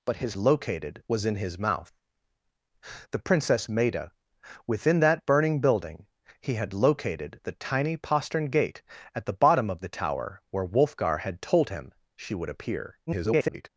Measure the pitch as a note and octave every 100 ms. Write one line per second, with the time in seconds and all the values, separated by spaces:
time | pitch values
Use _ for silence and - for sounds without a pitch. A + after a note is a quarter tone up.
0 | - A2+ A#2+ G2+ A2+ D3+ - E2 D2+ -
1 | - A2+ G#2+ G#2 G2 F2 G#2+ F2+ - _
2 | _ _ _ _ _ _ _ _ - -
3 | - A#2 - F3 - A#2+ - A2 A#2+ E2+
4 | D2+ _ _ _ - - - A2 D3+ E3+
5 | D#3 D#3+ - C#3+ D#3 D3+ C3+ G#2+ E2+ D#2+
6 | - _ _ _ - A2+ G#2 G2 B2+ D3
7 | A2 D#2 D2 - - - - C3 D3 E3
8 | - D3+ - E3 D3 D3+ G2+ - _ -
9 | - - G#2+ G2 C#3+ D#3+ G#2+ F2 F#2 -
10 | E2+ C#2 A#1 G2 _ F#2+ F#2 G#2+ D3 -
11 | F2 D#2 - F2 - F3 D3+ F2 C2+ _
12 | _ - - G2 D#2 D2 - F2 - -
13 | - G2+ F2 D3 - - -